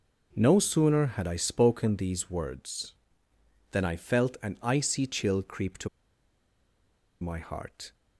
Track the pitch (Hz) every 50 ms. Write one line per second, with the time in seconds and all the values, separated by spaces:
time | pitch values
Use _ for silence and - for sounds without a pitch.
0 | _ _ _ _ _ _ - - 104 127 175 208 - - - 165 156 151 151 151
1 | 147 131 107 - 92 85 87 87 - - - - 120 120 117 - - 110 104 95
2 | 98 92 92 92 - - 90 87 78 67 65 69 - - - - - - - _
3 | _ _ _ _ _ _ _ _ _ _ _ _ _ _ - 101 92 87 85 85
4 | - - 123 123 123 123 - - - 104 90 - - 120 131 147 143 - - -
5 | 135 131 - - - 101 95 98 95 - - - 101 92 - - - 101 _ _
6 | _ _ _ _ _ _ _ _ _ _ _ _ _ _ _ _ _ _ _ _
7 | _ _ _ _ 90 87 85 82 80 - - - - - _ - - - _ _
8 | _ _ _